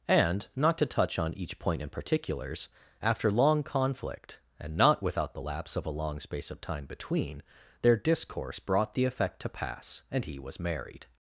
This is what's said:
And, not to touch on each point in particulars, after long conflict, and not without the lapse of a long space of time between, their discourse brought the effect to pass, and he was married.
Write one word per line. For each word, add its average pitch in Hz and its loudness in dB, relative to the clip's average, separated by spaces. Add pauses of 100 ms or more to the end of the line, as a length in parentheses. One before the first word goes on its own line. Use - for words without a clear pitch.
And, 101 4
not 156 2
to 151 4
touch - 0
on 80 2
each - -8
point 82 0
in 73 -6
particulars, 78 -4 (320)
after 110 2
long 143 4
conflict, - -4 (200)
and 78 -6
not 123 8
without 82 0
the - -8
lapse 73 -4
of 82 -2
a 78 -2
long 76 -2
space - -6
of 69 -10
time 73 -6
between, 80 -4 (380)
their - 6
discourse - -2
brought 98 0
the 127 2
effect 107 -2
to - -4
pass, - -6
and 131 -2
he 69 -6
was 67 -10
married. 76 -4 (200)